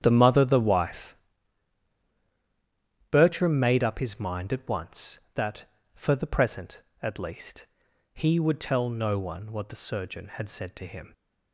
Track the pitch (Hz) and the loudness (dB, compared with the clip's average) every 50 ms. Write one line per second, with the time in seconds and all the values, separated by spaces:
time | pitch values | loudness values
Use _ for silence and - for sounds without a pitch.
0 | - 120 120 120 123 127 127 143 135 127 139 127 113 107 98 90 85 - - - | 4 6 6 8 8 8 8 6 4 6 4 4 4 4 2 2 2 -2 -6 -14
1 | - - - _ _ _ _ _ _ _ _ _ _ _ _ _ _ _ _ _ | -16 -18 -20 _ _ _ _ _ _ _ _ _ _ _ _ _ _ _ _ _
2 | _ _ _ _ _ _ _ _ _ _ _ _ _ _ _ _ _ _ _ _ | _ _ _ _ _ _ _ _ _ _ _ _ _ _ _ _ _ _ _ _
3 | _ _ - 147 165 175 175 - 180 170 156 139 127 120 123 127 123 113 - - | _ _ 4 6 6 6 4 0 0 2 2 2 4 4 4 2 2 0 -2 -4
4 | 139 113 101 - 107 92 90 90 92 101 135 131 - - 110 156 165 - - - | -6 -6 -6 -6 -6 -4 -4 -4 -4 -4 -4 -6 -2 -4 -4 -4 -4 -8 -12 -12
5 | - - - - _ _ _ - 110 107 - - - _ _ _ _ _ _ - | -12 -12 -12 -14 _ _ _ -4 -4 -4 -6 -12 -20 _ _ _ _ _ _ -6
6 | - - 143 135 - - - - 131 113 - - 87 - - - _ _ _ _ | 0 0 0 0 0 -4 2 2 2 2 0 -8 -12 -14 -18 -20 _ _ _ _
7 | - 113 101 - 92 82 85 - - - - - - _ _ _ _ _ _ _ | -8 -8 -6 -6 -8 -8 -8 -10 -14 -14 -14 -16 -20 _ _ _ _ _ _ _
8 | _ _ _ - - 156 165 170 160 156 151 156 - - 139 123 123 123 117 113 | _ _ _ -2 0 0 2 2 0 0 -2 -2 -2 -2 0 0 0 -2 -2 -2
9 | 113 107 104 101 95 90 82 87 104 107 110 107 104 104 - - - - 117 101 | 0 0 0 -2 -2 -6 -8 -10 -10 -8 -8 -8 -8 -8 -8 -8 -8 -6 -6 -6
10 | 92 95 - 95 90 95 - - 110 101 - - 101 90 _ - 95 85 - 90 | -6 -8 -10 -14 -14 -12 -10 -8 -8 -6 -6 -8 -8 -10 _ -12 -14 -12 -12 -14
11 | - - _ _ _ _ _ _ _ _ | -16 -18 _ _ _ _ _ _ _ _